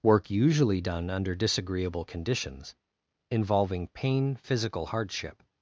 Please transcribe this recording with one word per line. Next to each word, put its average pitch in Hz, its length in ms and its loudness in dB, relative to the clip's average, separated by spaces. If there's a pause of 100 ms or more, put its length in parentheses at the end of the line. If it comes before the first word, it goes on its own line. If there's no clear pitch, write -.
Work 107 280 4
usually 117 500 4
done 87 320 -4
under 95 240 -2
disagreeable 92 680 -2
conditions, 82 720 -6 (540)
involving 98 560 2
pain 135 480 0
physical 110 520 -2
hardship. 101 540 -6 (200)